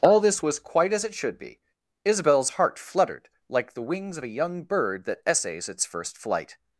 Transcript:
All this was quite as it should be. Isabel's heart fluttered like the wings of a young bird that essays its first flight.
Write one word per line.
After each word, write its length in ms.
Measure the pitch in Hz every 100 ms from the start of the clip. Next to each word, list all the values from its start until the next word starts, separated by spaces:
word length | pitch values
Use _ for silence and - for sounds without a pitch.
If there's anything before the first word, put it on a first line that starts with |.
All 180 | 160 214
this 240 | 208 196
was 180 | 151 143
quite 340 | - 165 185
as 100 | 214
it 100 | 214
should 240 | 202 127 -
be. 220 | 58 - _ _ _ _
Isabel's 460 | 196 214 156 143 127
heart 280 | - 175 -
fluttered 500 | - 185 180 - _ _ _
like 240 | 127 120
the 80 | 123
wings 360 | 117 185 196 165
of 80 |
a 40 | 123
young 360 | 113 170 175
bird 420 | 156 196 107 95 98
that 160 | - -
essays 440 | 165 95 82 98
its 160 | 92 -
first 320 | 87 85 -
flight. 400 | 110 87 78 - _